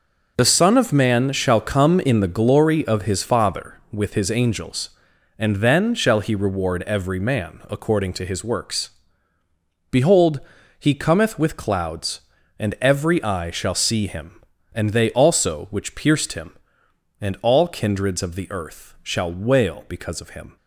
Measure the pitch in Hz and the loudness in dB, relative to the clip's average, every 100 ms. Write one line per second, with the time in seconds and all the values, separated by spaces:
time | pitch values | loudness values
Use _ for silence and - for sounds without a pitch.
0 | _ _ _ - 120 - 170 262 240 143 | _ _ _ 0 2 4 6 4 4 2
1 | 127 120 135 139 - 113 - 135 147 180 | 4 2 0 -2 2 2 2 2 4 4
2 | 135 113 95 98 117 139 156 160 - 107 | 4 2 2 2 4 4 4 0 0 -2
3 | 110 95 - 120 101 82 - - _ 104 | 0 -4 0 2 2 -2 -14 -20 _ -6
4 | 104 - 95 113 120 92 80 - - _ | -2 -2 -2 0 0 -2 -8 -10 -12 _
5 | _ _ _ - 107 98 117 160 220 233 | _ _ _ -4 -2 2 2 2 0 0
6 | 131 107 101 104 101 95 92 90 90 104 | 2 0 0 -2 -2 0 -2 -2 -4 -4
7 | 92 92 104 135 82 - - 104 - 107 | -4 -4 -2 -4 -6 -14 -14 -10 -2 -2
8 | 95 - 92 92 110 101 - - - _ | -2 -6 -8 -8 -6 -8 -6 -10 -10 _
9 | _ _ _ _ _ _ _ _ _ 127 | _ _ _ _ _ _ _ _ _ 0
10 | 139 196 170 143 - - _ _ 147 139 | 6 6 6 0 -12 -20 _ _ -2 0
11 | - 180 220 - 151 - - 95 82 82 | 2 2 2 0 -4 -2 -2 -2 -2 -6
12 | - - _ _ _ _ 107 - 131 143 | -10 -10 _ _ _ _ -6 0 0 2
13 | 156 175 110 92 85 - 101 87 - 113 | 0 0 -2 -4 -4 -4 -4 -2 -2 -2
14 | 101 85 76 - _ _ _ 117 107 113 | -4 -8 -14 -20 _ _ _ -4 0 2
15 | 113 120 151 - 95 76 95 101 - - | 0 4 4 4 -2 -6 -8 -8 -8 -2
16 | 143 151 - - 80 _ _ _ _ _ | 0 0 -2 -10 -14 _ _ _ _ _
17 | _ _ 101 92 113 135 175 - 110 98 | _ _ -6 -2 2 2 2 -2 -2 0
18 | 98 90 92 87 90 92 76 - - - | -2 -4 -6 -8 -8 -10 -12 -16 -20 -18
19 | - - 87 87 110 135 98 73 - 90 | -8 -4 -4 -4 2 2 2 -4 -14 -12
20 | - 82 - 78 80 _ | -10 -10 -12 -18 -18 _